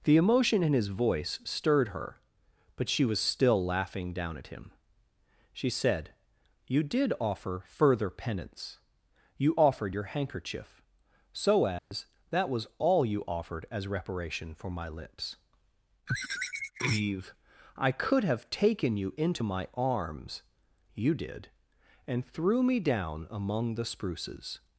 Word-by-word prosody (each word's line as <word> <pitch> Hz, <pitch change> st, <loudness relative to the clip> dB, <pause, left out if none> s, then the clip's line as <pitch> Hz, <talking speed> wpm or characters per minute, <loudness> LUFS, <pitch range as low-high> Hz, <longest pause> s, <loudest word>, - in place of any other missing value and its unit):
The 150 Hz, +1 st, +8 dB
emotion 220 Hz, +2 st, +6 dB
in 155 Hz, -3 st, +3 dB
his 120 Hz, -6 st, +3 dB
voice 100 Hz, -6 st, 0 dB
stirred 145 Hz, -6 st, +3 dB
her 100 Hz, -, -8 dB, 0.6 s
but -, -, -2 dB
she 140 Hz, -, +4 dB
was 110 Hz, -4 st, +1 dB
still 115 Hz, +1 st, +4 dB
laughing 90 Hz, 0 st, -2 dB
down 85 Hz, -3 st, -5 dB
at -, -, -14 dB
him. -, -, -14 dB, 0.8 s
She -, -, -2 dB
said: -, -, 0 dB, 0.5 s
"You 135 Hz, +4 st, +3 dB
did 245 Hz, -, +1 dB
offer 95 Hz, -4 st, -3 dB
further 125 Hz, -, +4 dB
penance 95 Hz, -1 st, -7 dB, 0.6 s
you 150 Hz, +4 st, +3 dB
offered 130 Hz, -, +5 dB
your 100 Hz, 0 st, -5 dB
handkerchief. 140 Hz, -1 st, -6 dB, 0.5 s
So -, -, +4 dB
as 90 Hz, -2 st, -5 dB, 0.2 s
that -, -, +1 dB
was 115 Hz, -4 st, -2 dB
all 175 Hz, -1 st, +5 dB
you 105 Hz, -3 st, -1 dB
offered 85 Hz, -1 st, -6 dB
as 100 Hz, -3 st, -4 dB
reparation 90 Hz, -4 st, -5 dB
for 95 Hz, +4 st, -10 dB
my 85 Hz, -2 st, -6 dB
lips" 80 Hz, 0 st, -8 dB, 1.6 s
"Eve! 100 Hz, -3 st, -2 dB, 0.4 s
I 135 Hz, -, +3 dB
could 265 Hz, -, +2 dB
have -, -, -1 dB
taken 205 Hz, -, +3 dB
you 95 Hz, -1 st, -3 dB
into 160 Hz, -5 st, 0 dB
my 95 Hz, -4 st, -2 dB
arms" 120 Hz, -, -3 dB, 0.5 s
"You -, -, +2 dB
did! -, -, -9 dB, 0.5 s
And 125 Hz, +1 st, -2 dB
threw 210 Hz, +10 st, +2 dB
me 250 Hz, -2 st, +3 dB
down 90 Hz, -, -1 dB
among 110 Hz, +2 st, -2 dB
the 115 Hz, +1 st, -3 dB
spruces. 95 Hz, -7 st, -6 dB
110 Hz, 135 wpm, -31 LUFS, 95-145 Hz, 1.6 s, The